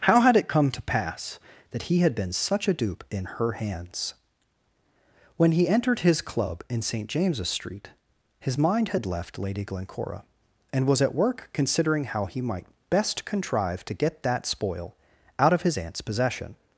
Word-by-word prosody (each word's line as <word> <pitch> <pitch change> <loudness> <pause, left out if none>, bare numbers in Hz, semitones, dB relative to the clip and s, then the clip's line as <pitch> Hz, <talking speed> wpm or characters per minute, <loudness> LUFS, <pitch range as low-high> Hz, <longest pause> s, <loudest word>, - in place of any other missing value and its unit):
How 240 - +8
had 250 -1 +8
it 215 - +5
come 150 -3 +4
to 120 - -6
pass - - -3 0.3
that - - -6
he 175 +1 +2
had 170 -7 +4
been 95 -5 -4
such 200 - +1
a 195 - +5
dupe 115 - -4
in 95 -3 -5
her 115 +4 -2
hands? 95 -5 -5 1.2
When 165 0 +6
he 175 +2 +4
entered 240 +5 +3
his 170 -3 +5
club 95 -8 -4
in 120 -2 -2
Saint 110 -1 -2
James's 155 - 0
Street - - -4 0.5
his 135 -1 -3
mind 195 +8 +3
had 185 - -2
left 85 -2 -6
Lady 100 +1 -5
Glencora, 95 -1 -8 0.5
and 130 0 +1
was 140 -1 +5
at 135 - +3
work 230 - 0
considering 155 +1 +3
how 105 -4 -3
he 125 - -6
might 110 -8 -5 0.2
best 200 +5 +2
contrive 100 - -2
to - - -6
get 155 0 -2
that 125 -1 0
spoil 90 -4 -3 0.4
out 150 +4 +6
of 175 -1 +3
his 175 -4 +2
aunt's 85 0 -5
possession. 115 +1 -2
130 Hz, 180 wpm, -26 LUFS, -, 1.2 s, How